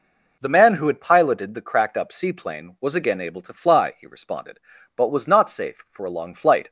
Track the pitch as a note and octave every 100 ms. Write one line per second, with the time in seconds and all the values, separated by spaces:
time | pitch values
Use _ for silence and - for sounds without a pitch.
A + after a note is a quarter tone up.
0 | _ _ _ _ C3 D#3+ A3+ F3 D3+ C3+
1 | - F3 D3+ A2 G2+ A2+ - A#2 G#2+ G#2+
2 | E2+ - F#3 - F2+ D2+ F2 F#2 C#3 E3
3 | A#2+ F#2+ E2+ F2+ - - E3+ D3+ D#2+ -
4 | B1+ B1+ - C#2+ - - _ _ _ -
5 | A#2+ C#3+ D3+ G#3 G#3 - D#2 - _ -
6 | F#2+ F2 E2+ - D#3 B2 -